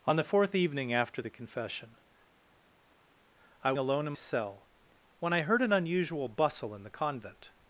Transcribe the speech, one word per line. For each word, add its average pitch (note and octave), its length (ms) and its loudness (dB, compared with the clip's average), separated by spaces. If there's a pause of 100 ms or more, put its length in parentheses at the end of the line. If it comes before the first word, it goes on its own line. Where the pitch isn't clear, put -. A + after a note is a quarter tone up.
On D#3 80 4
the D#3+ 80 4
fourth G3 320 2
evening C#3+ 360 0
after A#2+ 300 0
the A2+ 100 -8
confession, A2+ 680 -10 (1700)
I C3+ 120 4
alone C#3 300 0
in D3 80 -4
cell, G#2+ 540 -4 (520)
when E3+ 140 0
I E3+ 80 2
heard G#3 180 2
an A#3+ 120 2
unusual E3 580 0
bustle B2 440 0
in G2+ 80 -12
the G2+ 80 -14
convent. C3 640 -6 (180)